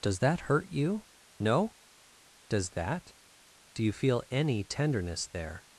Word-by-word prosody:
"Does 100 -2 +1
that 145 - +4
hurt 150 +7 +2
you? 175 +8 0 0.3
No? 160 - +3 0.7
Does 95 -4 0
that? 85 -2 -4 0.6
Do 115 - -2
you 105 - +4
feel 120 +3 +2
any 130 -5 +1
tenderness 100 - -1
there? 80 -4 -8
120 Hz, 135 wpm, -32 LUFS, 100-150 Hz, 0.7 s, that